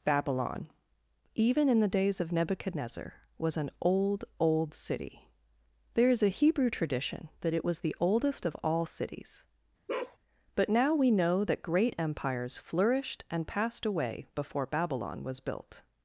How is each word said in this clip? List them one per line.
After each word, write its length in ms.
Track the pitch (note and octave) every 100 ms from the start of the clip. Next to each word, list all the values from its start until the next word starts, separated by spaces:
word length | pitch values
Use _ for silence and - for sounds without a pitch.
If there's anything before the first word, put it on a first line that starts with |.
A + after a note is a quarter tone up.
Babylon, 640 | - C#3+ C#3+ B2+ A#2+ - D3+ _ _ _ _ _ _
even 340 | - A3+ B3+ C#4+
in 100 | A3+
the 80 | G#3+
days 320 | F#3+ G3 G3
of 120 | E3
Nebuchadnezzar, 800 | E3+ E3 F#3+ - E3 A#2 - - - _ _
was 180 | D#3+
an 140 | D#3+ D3 _
old, 440 | F3+ F#3+ G3 G3+ - _
old 340 | E3 D#3+ D#3+
city. 560 | - - C3 - - - _ _ _ _ _ _
There 160 | - B3+
is 140 | B3
a 60 | G3+
Hebrew 400 | - D4 D#4 B3
tradition 600 | - D#3 B2+ - - D#3 _
that 140 | E3
it 100 | D#3+
was 160 | F3 E3+
the 140 | D#3+ -
oldest 460 | F3 A3 C#4+ -
of 120 | E3+ -
all 240 | D#3 E3 E3
cities, 580 | - - - - - _ _ _ _ - - B4 _ _ _ _
but 160 | - G3
now 240 | A3 C4+
we 160 | D#4 C4
know 340 | G#3 E3+ F#3
that 180 | G3+ D3+
great 340 | - F3 G#3+ -
empires 600 | D#3+ D3 C#3 B2+ B2 -
flourished 680 | - E3 G#3+ C4 C4 - -
and 180 | E3 E3
passed 380 | G3+ A3+ - A3
away 400 | F#3 A#2+ G#2 B2+
before 320 | - C#3+ D3 C3
Babylon 580 | D3 E3+ B2+ G2 A#2+
was 160 | C3+ C3
built. 420 | - - - - _ _